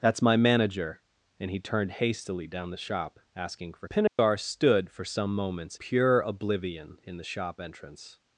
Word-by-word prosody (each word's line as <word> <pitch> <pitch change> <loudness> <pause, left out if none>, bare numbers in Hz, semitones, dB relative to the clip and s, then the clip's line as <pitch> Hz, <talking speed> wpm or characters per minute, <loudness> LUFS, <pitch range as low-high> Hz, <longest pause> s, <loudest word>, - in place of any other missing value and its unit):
"That's 115 -1 +3
my 115 -1 +7
manager." 110 -8 +3 0.4
And 95 - -6
he 100 +1 -4
turned 100 0 -3
hastily 100 -7 -2
down 90 +1 -8
the 90 - -9
shop, - - -5 0.2
asking 85 -2 -8
for - - -14
Pinnegar 120 - +3
stood 105 - +3
for - - -11
some 100 -2 -2
moments 90 -5 -5
pure 125 0 +4
oblivion 100 -5 -4
in 90 -2 -12
the 85 - -12
shop - - -6
entrance. - - -14
100 Hz, 165 wpm, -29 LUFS, 90-115 Hz, 0.4 s, my